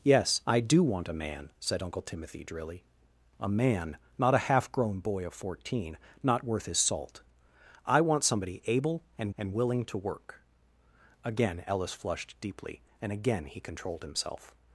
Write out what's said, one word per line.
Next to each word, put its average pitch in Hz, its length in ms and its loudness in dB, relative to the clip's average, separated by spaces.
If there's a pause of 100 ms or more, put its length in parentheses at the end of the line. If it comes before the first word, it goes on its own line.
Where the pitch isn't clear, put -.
"Yes, 135 440 6
I 120 140 4
do 143 200 6
want 101 280 0
a 82 100 -4
man," 73 400 -6
said 92 240 -2
Uncle 90 180 -4
Timothy - 420 -10
drily. 82 400 -10 (560)
"A 104 80 -4
man 101 500 2 (200)
not 127 160 4
a - 140 2
half 131 240 4
grown 107 280 0
boy 98 280 -2
of 82 60 -8
fourteen, 90 640 -6 (280)
not 127 200 2
worth 110 220 -2
his - 140 -2
salt. - 420 -2 (640)
I 139 160 6
want 156 220 4
somebody 92 420 0
able 143 380 0 (160)
and 104 200 -2
and 98 160 -4
willing 120 320 0
to - 100 -8
work." - 460 -8 (840)
Again 110 420 -2
Ellis 92 280 -2
flushed - 440 -8
deeply - 440 -10 (180)
and 104 120 -4
again 104 340 -2
he - 140 -14
controlled 85 420 -8
himself. - 520 -8 (200)